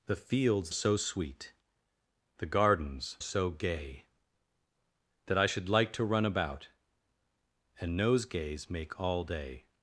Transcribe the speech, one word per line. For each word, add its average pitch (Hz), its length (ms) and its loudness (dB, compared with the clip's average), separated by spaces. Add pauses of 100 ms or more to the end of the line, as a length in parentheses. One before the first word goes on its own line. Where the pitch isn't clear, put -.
the 101 100 -2
fields 107 580 0
so 104 260 2
sweet, - 580 -6 (840)
The - 80 -6
gardens 80 720 2
so 92 300 0
gay, 78 560 -6 (1200)
That 95 100 2
I 101 100 6
should 98 220 -4
like 110 260 4
to 120 100 -2
run 107 220 2
about, 87 420 -2 (1120)
And 87 180 -2
nosegays 92 720 0
make 82 300 -6
all 90 240 0
day. 73 420 -8 (160)